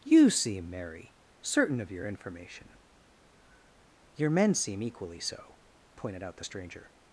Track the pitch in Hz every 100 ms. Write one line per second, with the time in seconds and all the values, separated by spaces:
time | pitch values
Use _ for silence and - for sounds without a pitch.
0 | 285 320 269 - 117 95 85 90 87 80
1 | - _ _ _ - 294 220 127 98 92
2 | 101 98 101 85 90 - - - _ _
3 | _ _ _ _ - - _ - _ _
4 | - - 151 165 214 175 - 98 117 -
5 | 90 85 - - - - - _ _ -
6 | 113 92 92 - - 101 87 - 90 _
7 | _